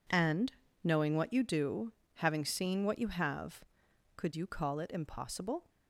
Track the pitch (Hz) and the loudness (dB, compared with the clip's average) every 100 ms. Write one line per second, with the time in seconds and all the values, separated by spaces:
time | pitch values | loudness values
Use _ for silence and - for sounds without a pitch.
0 | - 185 160 160 254 - _ _ 170 156 | 2 4 4 4 0 -4 _ _ 2 4
1 | 151 156 165 247 233 160 143 208 226 _ | 4 2 2 0 2 2 2 -2 -6 _
2 | _ - 165 156 147 - 185 190 202 - | _ 0 0 2 -2 -2 0 0 0 0
3 | 226 175 151 147 160 - - _ _ _ | -2 0 -2 -2 -8 -12 -20 _ _ _
4 | _ - 175 156 185 - 147 147 170 175 | _ -6 -4 -4 -6 -2 -2 -2 -4 -6
5 | 151 - 131 - 190 330 - _ | -6 -6 -8 -6 -4 -6 -6 _